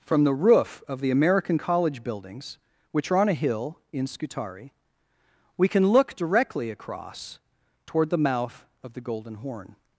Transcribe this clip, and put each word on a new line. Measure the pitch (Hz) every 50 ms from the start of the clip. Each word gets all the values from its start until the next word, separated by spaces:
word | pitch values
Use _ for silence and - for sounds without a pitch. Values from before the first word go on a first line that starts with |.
From | _ - 160 147 147
the | 143 135
roof | 135 165 226 240 165 110 - - - -
of | - 139 131
the | 139 131
American | 127 135 151 170 190 196 - - 170 156
College | - - 175 175 175 160 143 123
buildings, | 113 123 110 104 95 95 98 127 - - - _ _ _ _ _ _ _
which | - 151 - -
are | 185 185
on | 208 214
a | 175
hill | 120 151 135 113 107 117 147 170 _ _ _
in | - 127 131
Scutari, | 131 - - 156 147 - 139 113 95 92 95 117 - _ _ _ _ _ _ _ _ _ _ _ _ _ _ _ _ _ -
we | 180 190
can | - 196 190 190
look | 220 262 269 - -
directly | - 175 160 180 226 262 - - 143 120 113
across | 104 - - - 101 87 85 92 - - - - - _ _ _ _ _ _ _ _ _ _
toward | - - 160 160 156
the | 180 160
mouth | 151 139 131 120 123 120 - - _ _ _ _
of | - 123 117
the | 127
Golden | 120 120 113 110 107 113 110
Horn. | 104 123 139 123 107 90 - 101 _ _ _ _